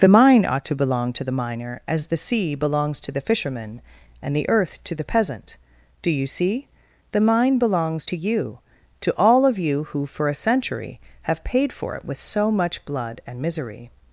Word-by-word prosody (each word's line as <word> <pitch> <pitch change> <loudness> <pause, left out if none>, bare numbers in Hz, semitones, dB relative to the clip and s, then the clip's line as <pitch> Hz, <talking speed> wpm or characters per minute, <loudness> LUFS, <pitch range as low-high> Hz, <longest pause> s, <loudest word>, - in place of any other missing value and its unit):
"The 190 - +9
mine 230 +3 +9
ought 135 +2 -1
to 150 - -1
belong 125 -3 0
to 135 - -1
the 130 - -4
miner, 120 -1 -5
as 160 -1 0
the 165 - -1
sea 180 -5 +3
belongs 150 0 -1
to - - -6
the 140 - -4
fisherman, 125 - -2 0.4
and 140 - -4
the 150 - -1
earth 200 -7 +1
to 170 - -4
the 155 - -5
peasant. 195 - -1 0.5
Do - - 0
you 140 -4 0
see? 190 - 0 0.4
The 210 - +1
mine 235 +4 +4
belongs 165 - 0
to 180 - -3
you, 215 +7 -3 0.4
to - - 0
all 250 +5 +6
of 255 -6 +2
you 150 -4 -1
who, 145 -2 -5
for 150 +1 -3
a 145 - 0
century, 240 - -1 0.2
have - - -3
paid 260 +2 0
for - - -7
it - - -10
with - - -7
so 210 0 +2
much 180 -5 -1
blood 125 -5 -6
and 125 +1 -11
misery!" 125 -7 -5
155 Hz, 200 wpm, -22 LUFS, 135-215 Hz, 0.5 s, The